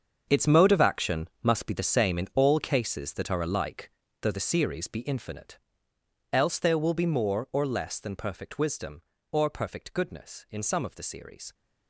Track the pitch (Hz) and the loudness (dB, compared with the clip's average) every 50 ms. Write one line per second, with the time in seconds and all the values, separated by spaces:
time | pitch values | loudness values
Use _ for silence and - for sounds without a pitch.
0 | _ _ _ _ _ _ 143 135 - 151 147 160 180 190 202 160 139 98 - - | _ _ _ _ _ _ 2 2 6 6 8 8 8 8 8 6 4 4 2 0
1 | - - 85 80 80 - _ _ - 113 113 - - - 95 - 95 - - 127 | -2 -2 -2 -2 -2 -6 _ _ 0 0 0 0 -2 -6 -4 -4 -2 0 2 2
2 | 110 95 87 87 92 - _ 135 135 139 151 156 - - 151 127 110 - - - | 2 2 2 0 -2 0 _ 4 4 6 4 2 0 0 -2 -2 0 -2 -6 -6
3 | 71 - - - 92 - 98 87 85 82 95 101 80 73 - - - - _ _ | -8 -8 -6 -6 -4 -2 -2 -2 0 0 0 -2 -2 -4 -8 -12 -18 -18 _ _
4 | _ _ _ _ - 110 92 95 - - - 170 147 92 71 78 80 - - 113 | _ _ _ _ -4 -2 -2 -2 -4 0 0 0 0 0 -2 -6 -8 -6 -8 -6
5 | 123 - 139 123 - - 73 69 - - - _ _ _ _ _ _ _ _ _ | -4 -4 -6 -4 -6 -10 -12 -12 -14 -20 -20 _ _ _ _ _ _ _ _ _
6 | _ _ _ _ _ _ - 131 143 170 - - - 170 165 156 151 165 170 160 | _ _ _ _ _ _ 2 2 2 2 0 0 0 2 2 2 2 0 0 2
7 | 175 170 156 135 110 101 98 107 127 _ - 143 147 139 120 98 80 - - - | 0 0 2 2 2 2 0 0 -2 _ -2 -2 0 0 -2 -4 -4 -6 -10 -8
8 | - 101 98 - - 104 95 - - _ - - 151 151 - - 90 73 76 78 | -8 -8 -8 -4 -6 -6 -6 -8 -12 _ -4 -2 -2 -2 -2 -6 -10 -10 -12 -14
9 | _ _ _ _ _ _ - 151 151 147 - - 117 95 - 92 _ - _ 180 | _ _ _ _ _ _ 0 0 0 0 -2 -4 -6 -6 -6 -12 _ -6 _ -4
10 | 180 - 90 69 - - - - - _ - 107 104 - 190 175 131 87 - - | -4 -4 -6 -16 -14 -16 -18 -18 -16 _ -8 -6 -4 -2 -2 -2 -4 -6 -8 -10
11 | 82 - - 73 - - - - - - _ _ _ _ _ _ _ | -12 -12 -12 -12 -14 -16 -18 -16 -18 -18 _ _ _ _ _ _ _